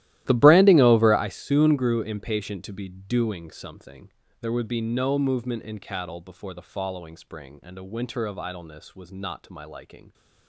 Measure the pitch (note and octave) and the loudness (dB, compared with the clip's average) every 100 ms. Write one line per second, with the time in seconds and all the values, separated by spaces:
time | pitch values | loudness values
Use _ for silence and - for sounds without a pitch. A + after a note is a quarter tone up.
0 | _ _ - B2 C#3+ E3+ G3+ E3+ B2 A2+ | _ _ -2 6 8 10 8 8 8 8
1 | A2 G2 G2+ - - C#3+ D#3 C#3+ B2 A#2 | 6 4 -2 -10 -2 2 2 2 0 -2
2 | A2 G#2 - G#2+ - G2 - G2+ F#2+ F#2 | -4 -8 -4 -6 -4 -10 -10 -10 -10 -12
3 | G2 A#2+ A2+ F#2 E2 - E2 E2 - C2+ | -2 0 0 -4 -12 -14 -16 -16 -18 -20
4 | F#2+ _ _ _ A2+ A#2+ A2 A#2 A2+ A#2+ | -20 _ _ _ -4 -4 -2 -4 -2 -2
5 | C3 C#3+ C3+ C3 A#2+ A#2 G#2 G#2+ - F#2+ | 0 0 0 -2 -2 -6 -8 -12 -8 -8
6 | F2+ F2 F2 - G2 F2 - G2+ F#2+ F#2 | -8 -10 -14 -12 -12 -12 -12 -8 -6 -8
7 | E2+ E2 - D#2+ C#2 C#2+ E2+ F#2 F#2+ A2+ | -12 -18 -16 -14 -14 -18 -16 -14 -10 -8
8 | B2 B2+ A2 F#2+ F2 F2+ E2 D2+ - F#2+ | -6 -6 -6 -6 -10 -10 -14 -16 -18 -18
9 | F2 F#2+ G2 D#2+ - D#2 D#2 C#2+ C#2+ A1 | -14 -10 -10 -10 -14 -16 -14 -16 -16 -20
10 | G#1+ _ _ _ | -20 _ _ _